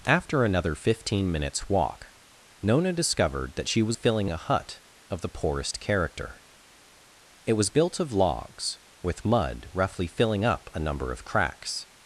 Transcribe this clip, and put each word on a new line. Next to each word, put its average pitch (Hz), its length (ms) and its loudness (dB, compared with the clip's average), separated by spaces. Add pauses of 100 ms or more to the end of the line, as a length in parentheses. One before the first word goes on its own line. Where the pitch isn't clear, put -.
After 151 360 2
another 90 300 2
fifteen 98 580 0
minutes' 73 380 -4
walk 90 380 0 (560)
Nona 147 280 4
discovered 73 640 0
that - 120 -4
she 113 160 2
was 113 140 0
filling 110 400 0
a 82 80 -4
hut - 420 -4 (300)
of 92 120 -6
the 92 80 -8
poorest 71 500 -4
character. - 640 -2 (1040)
It 117 60 2
was 107 180 2
built 170 280 2
of 151 140 -2
logs, 90 640 0 (240)
with - 240 -2
mud 80 480 0
roughly 92 320 0
filling 110 400 2
up 101 300 0
a - 40 -4
number 71 320 -2
of 62 140 -10
cracks. - 600 -2 (180)